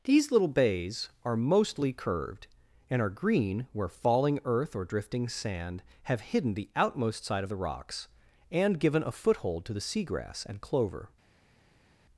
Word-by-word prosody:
These 290 Hz, +2 st, +6 dB
little 225 Hz, -6 st, +6 dB
bays 100 Hz, -, +1 dB
are 120 Hz, -1 st, -1 dB
mostly 145 Hz, -, +3 dB
curved -, -, -5 dB, 0.4 s
and 125 Hz, -3 st, +2 dB
are 100 Hz, -, 0 dB
green 120 Hz, -, +1 dB
where 105 Hz, -3 st, -3 dB
falling 130 Hz, +9 st, +3 dB
earth 125 Hz, +5 st, 0 dB
or 95 Hz, -4 st, -4 dB
drifting 105 Hz, +5 st, -3 dB
sand 90 Hz, -5 st, -5 dB, 0.2 s
have 125 Hz, -, -3 dB
hidden 235 Hz, -, +2 dB
the 105 Hz, -1 st, -7 dB
outmost 125 Hz, -, +1 dB
side 100 Hz, -2 st, -1 dB
of 95 Hz, -, -6 dB
the 105 Hz, -, -4 dB
rocks 95 Hz, -2 st, -6 dB, 0.4 s
and 190 Hz, +1 st, +3 dB
given 160 Hz, 0 st, +4 dB
a 130 Hz, -, -4 dB
foothold 95 Hz, -, 0 dB
to 110 Hz, -, -6 dB
the 105 Hz, -, -4 dB
seagrass 195 Hz, -, -4 dB
and 100 Hz, -, -11 dB
clover. -, -, -2 dB
120 Hz, 160 wpm, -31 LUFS, 100-160 Hz, 0.4 s, These